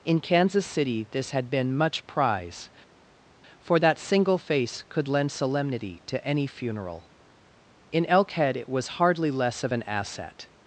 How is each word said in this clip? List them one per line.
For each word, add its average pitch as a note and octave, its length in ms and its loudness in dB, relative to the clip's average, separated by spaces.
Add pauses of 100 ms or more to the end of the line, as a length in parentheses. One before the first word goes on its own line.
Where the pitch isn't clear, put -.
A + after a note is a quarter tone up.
In E3 160 2
Kansas F#3 460 4
City A#2+ 460 -2
this C3+ 200 -4
had B2+ 180 -2
been C3 280 0
much D#3+ 300 0
prize, G2+ 640 -2 (880)
for E3+ 200 0
that D#3+ 180 4
single F#3+ 400 2
face C#3 520 -2
could C#3+ 200 -2
lend C#3+ 220 2
solemnity C3 760 -4
to - 180 -4
any C#3+ 200 0
funeral. G#2 680 -8 (800)
In E3 140 0
Elkhead E3 520 2
it A#2+ 120 -8
was C3 300 -4
hardly E3 320 4
less B2+ 320 0
of B2+ 100 -2
an A#2+ 140 -2
asset. G2+ 640 -8 (180)